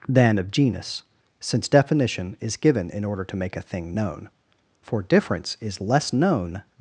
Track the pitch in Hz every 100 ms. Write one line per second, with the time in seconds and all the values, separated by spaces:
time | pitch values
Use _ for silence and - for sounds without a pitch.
0 | - 127 120 104 92 143 135 90 - -
1 | _ _ _ _ - 123 - 143 135 156
2 | 120 - 92 110 110 - 156 120 87 104
3 | 104 98 95 95 90 90 - 90 85 95
4 | 104 95 95 _ _ _ _ _ - 117
5 | 90 185 - 87 - - 110 95 98 139
6 | - 123 190 131 87 92 _ _